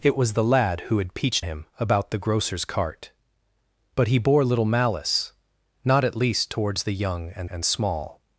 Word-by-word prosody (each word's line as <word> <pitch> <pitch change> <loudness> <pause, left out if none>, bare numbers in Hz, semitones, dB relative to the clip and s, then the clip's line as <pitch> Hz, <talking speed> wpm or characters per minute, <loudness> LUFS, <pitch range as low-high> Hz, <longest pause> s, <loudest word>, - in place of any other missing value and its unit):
It 140 -2 +3
was 120 -5 +2
the 115 - +2
lad 115 -7 +3
who 110 - +1
had 95 -2 -3
peached 125 -9 0
him 80 -2 -8
about 100 0 +1
the 110 - -2
grocer's 105 -3 -1
cart; - - -5 0.8
but 130 -4 +3
he 130 +2 +4
bore 140 +5 +4
little 125 -2 +2
malice, 115 -7 +1 0.5
not 130 +1 +4
at 125 - 0
least 120 -1 +1
towards 100 -4 -2
the 105 - -2
young 90 -4 -4
and 90 -2 -10
and 85 -1 -7
small. - - -1
110 Hz, 185 wpm, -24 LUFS, 95-125 Hz, 0.8 s, he